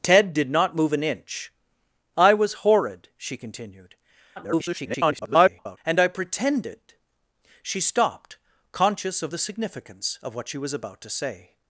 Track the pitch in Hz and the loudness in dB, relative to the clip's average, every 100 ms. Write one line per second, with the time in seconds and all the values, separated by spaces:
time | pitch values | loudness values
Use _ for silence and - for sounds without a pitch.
0 | - 190 196 151 135 151 180 165 156 147 | 6 6 6 -2 0 0 0 0 0 0
1 | 156 113 - - - _ _ _ _ _ | -2 -6 -8 -12 -12 _ _ _ _ _
2 | _ - 185 214 208 - 208 214 120 92 | _ 4 6 6 0 0 4 4 2 -8
3 | _ _ - 131 117 104 110 95 90 _ | _ _ -12 -10 -12 -12 -16 -16 -20 _
4 | _ _ _ 190 170 165 180 175 131 - | _ _ _ -14 -2 -2 -2 -8 -6 0
5 | 156 143 - 143 185 - 101 92 - 165 | 0 0 0 6 6 4 -14 -8 -2 2
6 | 180 185 180 - 254 285 113 85 _ _ | 2 0 -8 -2 0 0 -4 -12 _ _
7 | _ _ _ _ _ _ - 190 - - | _ _ _ _ _ _ -8 -4 -2 2
8 | 196 - _ - _ _ _ - 190 202 | 0 0 _ -20 _ _ _ 0 2 2
9 | 190 180 151 165 - 208 220 131 - 95 | -6 -6 -6 -6 -6 -6 -8 -8 -16 -10
10 | - - 131 113 - 139 139 135 104 - | -8 -8 -10 -8 -8 -8 -6 -6 -10 -14
11 | 107 - 139 92 90 _ | -12 -8 -8 -8 -20 _